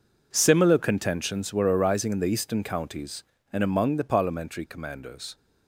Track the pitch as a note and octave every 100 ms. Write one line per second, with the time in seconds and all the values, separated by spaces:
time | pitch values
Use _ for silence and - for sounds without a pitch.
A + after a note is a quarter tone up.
0 | _ _ _ - - D#3 F3+ D#3+ - G2+
1 | - E2+ - G2+ G2 G2+ G2 F#2 F#2 G2+
2 | G#2+ G2+ F2+ A2+ - A2 G2 F2 D#2+ D#2
3 | C#2+ - _ _ _ G2+ G2+ F#2+ B2 D3+
4 | C3+ A2 F#2 E2 E2 - D#2+ F2 D2+ C2+
5 | C2 C2 - - _ _